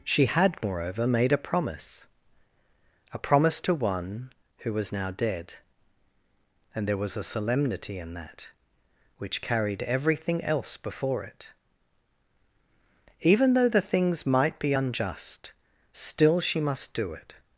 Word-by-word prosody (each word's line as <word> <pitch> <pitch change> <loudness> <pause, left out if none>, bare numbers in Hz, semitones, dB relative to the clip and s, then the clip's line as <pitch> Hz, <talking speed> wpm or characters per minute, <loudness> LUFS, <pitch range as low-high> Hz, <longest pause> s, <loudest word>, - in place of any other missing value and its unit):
She 140 - +4
had, 170 +5 +3
moreover, 95 +3 -3
made 125 +2 +3
a - - +6
promise, 155 - -4 1.1
a - - -7
promise 160 +3 +4
to 180 - +1
one 105 - -4 0.3
who 115 - -4
was 105 -1 -2
now 95 -2 -3
dead, 90 -3 -4 1.2
and 105 -2 -4
there 105 -1 +1
was 100 -1 -3
a - - -4
solemnity 115 -2 -1
in 85 -1 -10
that 85 -3 -12 0.7
which - - -4
carried 105 -4 -1
everything 160 +6 0
else 155 -3 -2
before 135 -1 -4
it. - - -16 1.7
Even 250 +10 +6
though 250 -1 +5
the 220 -3 +4
things 180 -4 0
might 130 +3 +3
be 145 -1 0
unjust, 135 -3 -3 0.4
still 155 +3 +4
she 165 -1 0
must 145 -3 -3
do - - -3
it. - - -16
130 Hz, 135 wpm, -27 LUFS, 105-160 Hz, 1.7 s, a